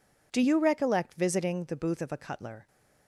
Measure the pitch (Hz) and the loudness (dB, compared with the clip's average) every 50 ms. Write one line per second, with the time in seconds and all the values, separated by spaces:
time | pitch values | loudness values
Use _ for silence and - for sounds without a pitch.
0 | _ _ _ _ _ _ - 247 254 269 311 320 311 311 302 - 285 254 220 180 | _ _ _ _ _ _ 0 2 4 4 4 4 4 2 2 2 0 2 2 0
1 | 170 - - 165 180 180 175 190 175 175 175 180 170 - 170 143 - 165 170 - | 0 -4 -2 -2 0 0 2 0 0 0 -4 -4 -4 -6 -6 -4 -2 -4 -2 -4
2 | 165 131 156 - - - 139 - - 113 110 110 110 _ _ _ _ _ _ _ | -4 -8 -8 -10 -8 -12 -10 -10 -10 -12 -12 -14 -18 _ _ _ _ _ _ _
3 | _ | _